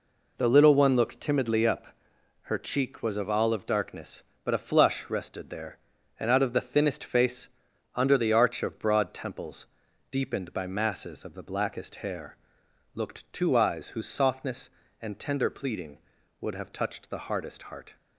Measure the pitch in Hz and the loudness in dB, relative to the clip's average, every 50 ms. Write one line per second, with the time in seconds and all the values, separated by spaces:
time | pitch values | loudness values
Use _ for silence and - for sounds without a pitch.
0 | _ _ _ _ _ _ _ - 131 117 123 143 147 151 143 139 143 135 131 123 | _ _ _ _ _ _ _ 0 2 6 8 8 10 10 8 8 6 6 6 4
1 | 117 - - - - - 147 139 123 113 110 113 113 113 98 - - - _ _ | 2 2 -2 -6 -2 0 0 0 2 2 2 2 4 2 2 0 -6 -20 _ _
2 | _ _ _ _ _ _ _ _ _ - 113 101 - - - 143 135 - - - | _ _ _ _ _ _ _ _ _ -6 -6 -4 -4 -4 -2 -2 -4 -4 -6 -6
3 | - 113 101 104 101 95 104 107 113 113 113 101 95 - 113 104 98 - - 87 | -6 -4 -4 -4 -2 0 0 2 2 2 0 -2 -2 -2 -2 -2 -2 -4 -8 -12
4 | 78 - - - _ _ _ _ _ 127 113 110 - - - 156 139 107 - - | -12 -12 -16 -18 _ _ _ _ _ -2 -2 -2 -2 2 4 4 4 4 2 -4
5 | - - 110 104 98 - - 92 78 - 87 82 80 80 - _ _ _ _ _ | -6 -4 -6 -6 -6 -6 -12 -12 -10 -10 -10 -10 -10 -12 -14 _ _ _ _ _
6 | _ _ _ _ 113 113 123 131 135 123 117 123 - - - 147 151 151 - - | _ _ _ _ 0 2 4 4 2 2 0 -2 -2 0 0 2 2 2 0 -2
7 | - - - 123 123 120 - - - - _ _ _ _ _ _ _ _ _ 123 | -12 -2 2 2 2 2 -2 -8 -14 -16 _ _ _ _ _ _ _ _ _ -2
8 | 131 135 139 127 117 110 107 113 123 117 - - - 95 - _ - 110 107 107 | 2 2 2 2 4 2 4 4 4 4 2 -4 -6 -6 -6 _ 0 2 2 2
9 | 104 - - - - 107 92 - 87 78 76 - - _ _ _ _ _ _ _ | 0 -2 -6 -10 -10 -8 -8 -8 -10 -10 -10 -14 -16 _ _ _ _ _ _ _
10 | _ _ - 135 131 - - 101 92 82 _ 98 92 92 92 104 110 110 95 - | _ _ -6 -6 -4 -2 -4 -6 -6 -6 _ -6 -6 -4 -2 -2 -2 -2 -2 -4
11 | - 90 78 - - 90 78 92 82 - 92 98 104 101 - - - - - - | -10 -12 -12 -12 -14 -14 -14 -14 -10 -6 -2 -2 -2 -2 -2 -8 -10 -10 -12 -8
12 | - 101 92 85 78 71 - _ _ _ _ _ _ _ _ _ _ _ _ 110 | -8 -6 -6 -8 -10 -14 -16 _ _ _ _ _ _ _ _ _ _ _ _ -6
13 | 110 - - - - _ - - 175 170 131 120 110 95 85 82 78 - - 117 | -6 -6 -8 -20 -20 _ -6 -2 0 2 4 4 4 4 0 -4 -10 -8 -8 -8
14 | 107 - - - 139 131 127 - - 135 123 - - - _ _ _ _ _ _ | -8 -8 -2 0 0 0 0 0 -6 -6 -6 -6 -12 -18 _ _ _ _ _ _
15 | - 107 101 - - - 143 139 127 104 - - - 135 110 90 80 76 65 - | -10 -10 -8 -6 -4 -4 -2 0 0 -2 -2 -2 -4 -4 -4 -4 -6 -10 -14 -18
16 | _ _ _ _ _ _ _ _ - 110 92 95 98 - - - 117 - - - | _ _ _ _ _ _ _ _ -6 -6 -4 -6 -8 -10 -4 -4 -4 -4 -4 -12
17 | - _ - - - - 107 98 80 78 - - - - - 69 - - - _ | -12 _ -10 -10 -6 -4 -4 -4 -4 -6 -12 -14 -14 -12 -12 -14 -14 -16 -20 _
18 | _ _ _ | _ _ _